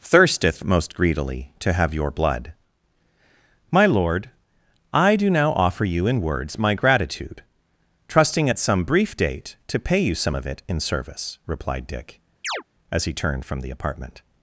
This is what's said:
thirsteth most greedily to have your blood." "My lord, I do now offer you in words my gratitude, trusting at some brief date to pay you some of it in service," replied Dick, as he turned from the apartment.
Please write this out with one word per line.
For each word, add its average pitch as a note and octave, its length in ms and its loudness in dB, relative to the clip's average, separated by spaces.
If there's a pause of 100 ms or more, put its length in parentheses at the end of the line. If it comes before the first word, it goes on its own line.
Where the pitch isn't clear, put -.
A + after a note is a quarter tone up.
thirsteth - 600 4
most F2+ 320 0
greedily C#2 640 -2
to F#2 140 0
have E2+ 200 0
your D2+ 160 -2
blood." C#2 440 -4 (1160)
"My F#3+ 160 6
lord, F#2+ 440 2 (640)
I F#3 240 4
do G3+ 140 2
now D#3 240 2
offer F2+ 320 2
you F2 220 0
in B2 140 2
words D2+ 360 -4
my G#2+ 160 2
gratitude, A#2+ 680 0 (640)
trusting D#3 420 2
at A#2 100 2
some F#2+ 260 2
brief F3+ 320 0
date C#2+ 400 -4 (120)
to - 100 -4
pay F#3 220 0
you B2 140 0
some D2+ 220 -2
of C2+ 120 -6
it C2+ 200 -8
in E2 140 -2
service," - 640 -6
replied C2 420 -6
Dick, - 340 -12 (720)
as E2+ 140 -2
he D#2+ 80 -4
turned C#2 320 -4
from C2+ 160 -8
the C2 100 -8
apartment. C2 520 -10 (200)